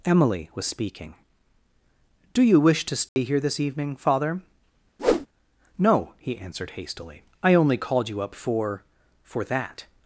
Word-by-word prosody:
Emily 145 - +3
was - - -4
speaking. - - -6 1.2
'Do 250 - +4
you 225 -10 +8
wish 160 +1 +4
to 140 - -4
stay 130 +1 -1
here 140 +3 0
this 145 0 -2
evening, 145 0 -3
father?' 150 +7 0 1.4
'No,' 210 +3 +3
he 125 -5 -7
answered 95 -4 -10
hastily, 85 -3 -12 0.2
'I 185 -1 +7
only 145 -8 +5
called 125 -4 -1
you 100 -1 -6
up 100 - -6
for 110 -5 -3 0.4
for - - -5
that.' - - -5
140 Hz, 145 wpm, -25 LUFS, 110-160 Hz, 1.4 s, you